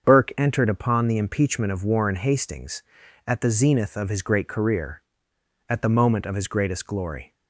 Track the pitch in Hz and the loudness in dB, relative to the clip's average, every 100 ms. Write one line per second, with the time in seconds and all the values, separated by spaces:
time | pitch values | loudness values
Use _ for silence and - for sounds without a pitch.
0 | - 135 - - 143 135 113 98 123 117 | 8 6 6 0 0 2 0 0 0 0
1 | 117 110 104 - 143 - 104 92 101 110 | 2 0 -2 0 0 0 -4 -2 0 0
2 | 104 95 131 139 - 69 64 - _ _ | 0 -2 -2 -2 -4 -10 -12 -14 _ _
3 | - _ - 120 123 107 143 135 101 107 | -20 _ -6 -2 0 2 2 2 -2 -6
4 | 101 101 - 104 - - 110 101 71 73 | -6 -6 0 0 0 -2 0 -2 -4 -12
5 | _ _ _ _ _ _ _ 120 113 113 | _ _ _ _ _ _ _ -2 2 4
6 | 117 110 - 98 95 107 98 90 - 101 | 4 2 -2 -6 -4 -2 -2 -4 -6 -6
7 | 87 67 - _ | -6 -10 -14 _